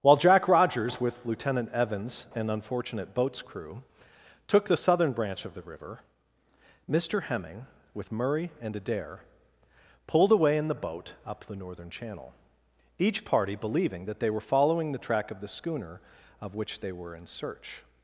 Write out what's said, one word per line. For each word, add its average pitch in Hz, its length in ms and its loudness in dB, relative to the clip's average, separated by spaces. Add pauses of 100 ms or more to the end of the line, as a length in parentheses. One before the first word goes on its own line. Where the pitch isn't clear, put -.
While 143 140 10
Jack 185 300 6
Rogers, 156 520 4
with 120 280 -2
Lieutenant 120 440 -2
Evans 113 640 -2
and 110 160 -2
unfortunate 107 640 -4
boat's 127 300 0
crew, 90 400 -12 (640)
took 202 220 4
the 170 100 4
southern 175 340 2
branch 107 320 -4
of 90 100 -12
the 92 80 -12
river, 82 380 -14 (880)
Mister 170 340 0
Hemming, 101 440 -6 (280)
with 104 180 -8
Murray 143 380 -2 (120)
and 110 160 -6
Adair, 98 420 -6 (880)
pulled 185 240 6
away 156 240 6
in 156 140 0
the 147 40 0
boat 87 420 -8 (100)
up - 180 -10
the 104 120 -10
northern 90 340 -12
channel, 85 440 -12 (640)
each 202 280 0
party 104 300 2
believing 107 500 -2
that 107 160 -6
they 113 80 2
were 107 100 -2
following 151 540 2
the 127 40 -6
track 107 340 -2
of 98 100 -12
the 101 80 -10
schooner 101 500 -8 (400)
of 101 160 -10
which 107 240 -6
they 95 140 -6
were 87 200 -10
in 85 120 -16
search. - 560 -12 (220)